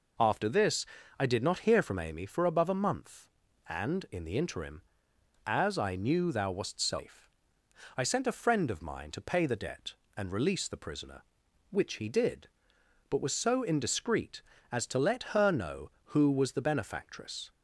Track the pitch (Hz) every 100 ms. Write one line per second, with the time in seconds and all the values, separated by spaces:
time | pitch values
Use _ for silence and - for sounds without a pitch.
0 | _ - 113 - 107 170 202 - - -
1 | - - 135 120 139 180 - 226 - 92
2 | 80 80 95 - 175 165 165 190 202 98
3 | - - - _ _ _ - 82 110 185
4 | - 90 80 107 170 92 73 78 _ _
5 | _ _ _ _ - 120 196 185 101 92
6 | 110 175 175 113 98 92 - - - 76
7 | - - _ _ _ _ _ - - -
8 | 127 254 254 - - 226 156 76 82 67
9 | 73 - - 180 156 110 80 64 - -
10 | _ - 98 98 160 185 - - - 73
11 | 67 69 _ _ _ _ _ 196 - -
12 | 107 220 240 - - _ _ _ _ _
13 | _ 139 139 - 233 254 233 151 117 -
14 | - 208 - - _ - _ 123 - 127
15 | 160 247 - 214 202 156 82 69 71 _
16 | _ 151 147 135 135 - 135 147 104 80
17 | - - - - - _